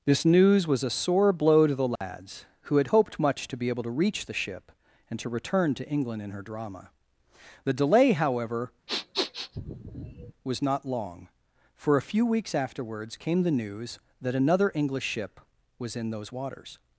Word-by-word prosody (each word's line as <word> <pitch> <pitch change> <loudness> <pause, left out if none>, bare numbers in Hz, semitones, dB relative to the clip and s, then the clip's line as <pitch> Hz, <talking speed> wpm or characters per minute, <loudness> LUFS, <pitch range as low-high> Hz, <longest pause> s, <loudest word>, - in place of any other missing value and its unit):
This 140 +2 +3
news 185 +3 +7
was 135 -4 0
a 130 - -1
sore 185 - +3
blow 155 -3 +6
to 145 - 0
the 135 -1 0
lads, 95 -5 -8 0.2
who 145 - +1
had 140 - +3
hoped 220 0 +3
much 140 -4 0
to 135 - -8
be 120 0 -4
able 120 0 -2
to 120 - -6
reach 170 - -1
the - - -10
ship, - - -5 0.4
and 115 - -7
to 120 - -6
return 140 +6 0
to 130 - -10
England 130 -7 -3
in 100 -1 -10
her. 100 0 -10
drama 100 -3 -11 0.7
The 135 - +1
delay, 220 - +6
however, 120 - -2 1.7
was 130 0 -4
not 140 0 -1
long, 100 -9 -7 0.5
for 145 - +3
a - - -2
few 220 - 0
weeks 225 -6 -1
afterwards 115 -6 -5
came 170 +3 0
the 175 -2 +1
news 115 -2 -5 0.2
that 125 0 -3
another 180 +9 +3
English 135 -4 -2
ship - - -5 0.4
was 120 -2 -8
in 115 -1 -5
those 105 +1 -9
waters. 130 +1 -10
135 Hz, 175 wpm, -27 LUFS, 115-160 Hz, 1.7 s, news